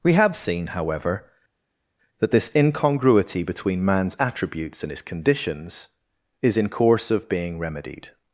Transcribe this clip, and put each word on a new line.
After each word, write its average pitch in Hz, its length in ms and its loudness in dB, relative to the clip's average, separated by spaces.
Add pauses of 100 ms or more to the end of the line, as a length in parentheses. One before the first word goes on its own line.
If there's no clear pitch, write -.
We 170 100 4
have 196 220 4
seen, 87 320 0
however, 82 580 -4 (960)
that 107 100 2
this 117 240 4
incongruity 135 880 2
between 92 420 -2
man's 95 340 2
attributes 80 640 -4
and 76 80 -8
his 69 120 -8
conditions 85 880 -4 (520)
is 120 160 2
in 107 120 0
course 113 420 0
of 107 180 -2
being 87 300 -6
remedied. 76 520 -10 (220)